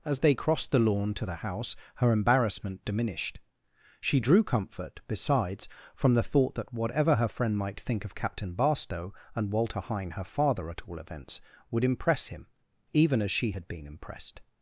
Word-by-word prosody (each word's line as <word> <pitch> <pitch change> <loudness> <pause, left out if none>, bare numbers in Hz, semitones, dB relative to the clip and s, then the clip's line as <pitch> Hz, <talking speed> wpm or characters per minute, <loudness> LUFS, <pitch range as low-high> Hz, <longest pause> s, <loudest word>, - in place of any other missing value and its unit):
As 145 -3 +1
they 150 0 +6
crossed 155 +5 +1
the 130 - +5
lawn 105 -2 +2
to - - -5
the 85 -2 -5
house 110 +5 -2 0.2
her 120 -2 +3
embarrassment 110 -4 +2
diminished. 110 -1 -3 0.6
She 140 - +3
drew 155 - +6
comfort, 110 - -4
besides, 95 +2 +1 0.3
from 130 -2 +3
the 120 - +3
thought 135 -3 +2
that - - -7
whatever 130 +7 +2
her 115 -1 +2
friend 110 -2 -1
might 100 0 -4
think 110 -4 -4
of 100 - -11
Captain 95 -5 -5
Barstow 100 - +1 0.2
and 105 -3 -2
Walter 110 0 -1
Hine, 100 -8 -5
her 95 - -7
father 115 - 0
at 85 - -12
all - - -9
events - - -7 0.3
would 115 +2 0
impress 130 -1 +3
him, - - -13 0.5
even 150 -6 +5
as 100 -2 -1
she 110 +2 +3
had 95 -3 -9
been 75 -4 -10
impressed. 75 +2 -10
115 Hz, 180 wpm, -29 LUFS, 100-130 Hz, 0.6 s, they